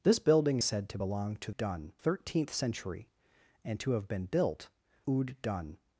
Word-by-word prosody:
This 215 +5 +8
building 150 -4 +6
said 105 -3 +1
to 105 - -7
belong 100 +1 -2
to 110 - -7
dun 90 -9 -4
thirteenth 165 -2 0
century, 120 -4 -3 0.5
and 110 -2 -4
to 130 - 0
have 105 -4 -1
been 95 -4 -3
built 95 - 0 0.4
ud 135 -1 +1
dun. 90 -9 -4
110 Hz, 160 wpm, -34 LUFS, 100-135 Hz, 0.5 s, This